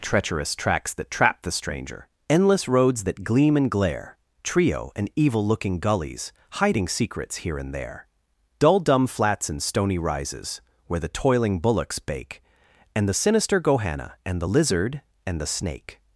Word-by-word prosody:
Treacherous - - -1
tracks - - -1
that - - -9
trap - - +3
the - - -6
stranger, 65 -2 -6 0.2
endless 190 +5 +5
roads 130 -3 +4
that 95 +1 -5
gleam 145 +7 +4
and 135 -3 +3
glare, 95 -7 -2 0.3
Trio 175 -4 +1
and 105 -2 -4
evil 120 -9 +3
looking 105 -5 -1
gullies, 95 -8 -2 0.2
hiding 200 - +1
secrets - - -3
here 75 - -6
and 70 0 -9
there! 65 -3 -10 0.5
Dull 160 +7 +6
dumb 130 -5 +4
flats 105 -4 0
and 70 -2 -6
stony 100 -4 0
rises, 75 -4 -5 0.3
where 85 -1 -3
the - - -5
toiling 115 - +1
bullocks 115 -1 0
bake, - - -9 0.5
And 105 -2 +1
the 100 - 0
sinister 210 - +3
'gohanna', 100 - -1
and 90 -2 -4
the 85 - -3
lizard, 140 - +1 0.2
and 85 -4 -5
the 75 - -5
snake. - - -5
105 Hz, 160 wpm, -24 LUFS, 90-140 Hz, 0.5 s, Dull